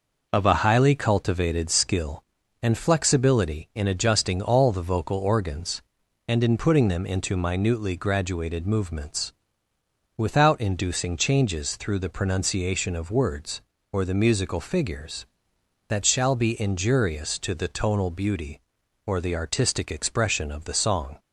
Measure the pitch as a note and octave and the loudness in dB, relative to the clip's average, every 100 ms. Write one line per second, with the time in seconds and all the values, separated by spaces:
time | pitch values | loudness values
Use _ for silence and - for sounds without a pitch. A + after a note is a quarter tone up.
0 | _ _ _ G#2 G2 E2+ G#2+ A#2 C#3 C#3 | _ _ _ 2 4 4 4 6 4 4
1 | - G2+ - F2+ E2+ E2 D#2+ - - F#2 | 2 2 2 0 0 0 0 0 0 -2
2 | D2+ D2 _ _ _ _ A#2 A2+ - D#3+ | -2 -10 _ _ _ _ 0 0 2 2
3 | - D3 C3 B2+ E2 D2+ - A2 G2+ F2+ | 4 4 4 4 2 -4 -8 -2 -2 2
4 | A2+ G#2+ - F2+ G#2 B2 C3+ F#2+ F2 F2+ | 2 2 0 -2 2 4 4 2 -2 -2
5 | - G2 G2 A2 F2+ D2+ E2+ - _ _ | 0 -2 0 0 -2 -8 -8 -10 _ _
6 | _ _ - A#2 A#2 A#2 E3 D#3 A2 F2 | _ _ -2 2 2 2 4 4 4 0
7 | G2 F#2+ - F#2 F2 F#2 G#2+ A#2 G2+ F2+ | -2 -4 -2 -2 0 2 2 0 -2 -2
8 | G2+ G2 F#2 F2 E2 E2+ F2 A2 F#2+ D#2 | 0 0 -2 -4 -4 -4 0 0 -2 -6
9 | D2+ - - _ _ _ _ _ _ _ | -8 -8 -8 _ _ _ _ _ _ _
10 | _ - G#2+ D3 D3+ D3+ G#2 F2+ F#2 E2+ | _ -4 0 4 4 4 -2 0 -2 -2
11 | F2+ E2+ - C#3 B2 D#2+ D2 - - G2 | -4 -2 2 2 2 -2 -6 -8 -4 -2
12 | F2+ - F#2+ F#2+ F#2 G2 F2+ F#2 - E2+ | -2 -2 0 0 0 -2 -2 -2 -2 -4
13 | E2 A#2 A#2 C#2+ - - _ _ _ G2 | -2 0 0 -4 -10 -12 _ _ _ -4
14 | F#2 F#2+ A2+ G#2+ F#2 F2 - F#3 B2 C#2 | 0 2 2 2 -2 -6 -2 -2 -2 -6
15 | D2+ - - _ _ _ _ _ _ G#2 | -12 -14 -14 _ _ _ _ _ _ 0
16 | - - B2+ B2+ A2+ A#2 G2+ F#2 G2+ C3+ | 0 2 0 2 0 0 -2 0 2 2
17 | G2+ D2+ D#2 - - E2+ F2+ - A2 G#2 | 2 -2 -8 -6 -6 -4 -4 -2 0 0
18 | F#2 E2+ G2+ F#2 D2 D2 _ _ _ _ | -2 -2 -4 -2 -6 -12 _ _ _ _
19 | - F#2 F2 E2 E2 - B2 - - D#2+ | -4 -4 -2 -4 -4 0 0 -2 -6 -6
20 | - - A2 - D2+ D2 - - A2+ F#2 | -4 0 0 0 -4 -8 -6 -2 0 0
21 | C#2 D2+ _ | -2 -14 _